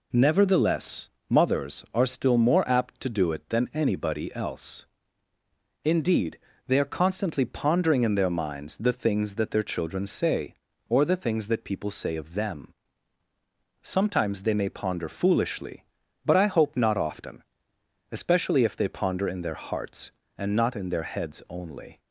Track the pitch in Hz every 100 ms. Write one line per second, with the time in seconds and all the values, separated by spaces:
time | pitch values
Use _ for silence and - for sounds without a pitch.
0 | _ 120 135 160 196 185 101 78 - -
1 | - _ _ 135 160 85 71 - - 113
2 | 131 - 135 120 117 165 - 127 - _
3 | 131 104 85 80 _ 113 123 156 147 87
4 | 80 76 78 117 92 67 - - - _
5 | _ _ _ _ _ _ _ _ 151 165
6 | 147 156 85 - _ _ - 135 139 -
7 | 185 - 185 - - - 143 175 165 135
8 | 117 101 92 85 76 71 73 - 117 -
9 | 117 104 104 98 110 107 104 - 82 95
10 | 98 - 170 104 71 _ _ _ _ 123
11 | 147 180 120 110 104 113 - 98 104 -
12 | 87 80 78 90 107 78 65 _ _ _
13 | _ _ _ _ _ _ _ _ - -
14 | 147 147 104 95 101 104 98 - 95 90
15 | 82 - 185 151 90 - 67 - _ _
16 | _ _ 131 180 202 175 151 - 113 101
17 | 78 - - - _ _ _ _ _ _
18 | _ 113 - 175 - 151 110 - 101 -
19 | 95 92 98 92 85 80 - 82 55 -
20 | - _ _ - 101 104 117 117 92 85
21 | 80 101 82 - - 87 87 65 53 -
22 | _